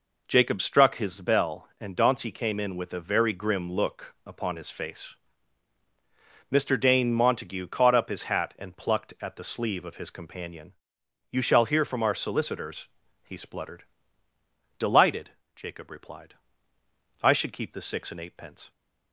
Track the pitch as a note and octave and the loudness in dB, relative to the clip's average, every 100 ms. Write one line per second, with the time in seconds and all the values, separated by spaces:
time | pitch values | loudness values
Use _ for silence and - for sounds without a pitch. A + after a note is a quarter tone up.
0 | _ _ - B2+ B2 G#2+ - - C3+ - | _ _ 2 4 4 0 2 6 6 4
1 | G2+ - F#2 A2 E2+ D#2 - _ G#2 F2+ | -4 -4 2 2 2 -4 -12 _ -8 2
2 | A#2 C3 A2+ - A2+ G#2 G2+ F2+ F2+ F2+ | 4 2 -6 -4 -4 -2 -4 -4 -6 -8
3 | E2+ G#2 A2+ F#2 G#2 G2 F2 F#2 G2 - | 0 2 2 0 -2 -2 -2 -2 -2 -4
4 | - _ - - F#2 E2+ D#2 - D#2+ E2+ | -20 _ -18 -6 -6 -6 -10 -8 -8 -8
5 | - - _ _ _ _ _ _ _ _ | -18 -18 _ _ _ _ _ _ _ _
6 | _ _ _ - _ C#3 - B2+ C3 B2+ | _ _ _ -20 _ 0 2 2 4 4
7 | A#2+ A#2 B2 A#2+ F#2 F#2+ F2+ - B2 B2 | 4 4 4 2 -4 -8 -8 4 6 6
8 | A#2 G2+ - G2 E2+ - F#2+ - - A2 | 2 -8 -2 -2 -2 -8 -14 -8 -2 -2
9 | - - G2 - F2 - A#2 F#2+ F2 - | -2 -10 -10 -8 -10 -4 -2 -2 -6 -10
10 | F2 - E2 F2+ F2 E2 D#2 _ _ _ | -12 -10 -12 -10 -10 -10 -16 _ _ _
11 | _ _ _ B2+ B2 B2 A#2 D3+ D3 A#2+ | _ _ _ -2 4 4 4 0 0 0
12 | A2 G2 - A2+ D3+ F2+ D#2 - - _ | -2 -2 -2 -2 -2 -6 -8 -12 -16 _
13 | _ _ _ F#2 - F2+ E2 E2+ _ _ | _ _ _ -14 -10 -10 -10 -14 _ _
14 | _ _ _ _ _ _ _ _ G#2+ B2 | _ _ _ _ _ _ _ _ 4 6
15 | F3+ F2+ D2+ _ _ - F2 - D#2 D2+ | 6 2 -12 _ _ -12 -12 -10 -14 -14
16 | - D#2+ D#2+ _ _ _ _ _ _ _ | -14 -16 -16 _ _ _ _ _ _ _
17 | _ _ B2 C#3 B2+ - G#2+ F#2+ - F2+ | _ _ 2 2 -2 -6 -8 -8 -6 -6
18 | - F2 F2 - D#2 D#2 - _ _ _ | -6 -10 -12 -12 -18 -16 -20 _ _ _
19 | _ | _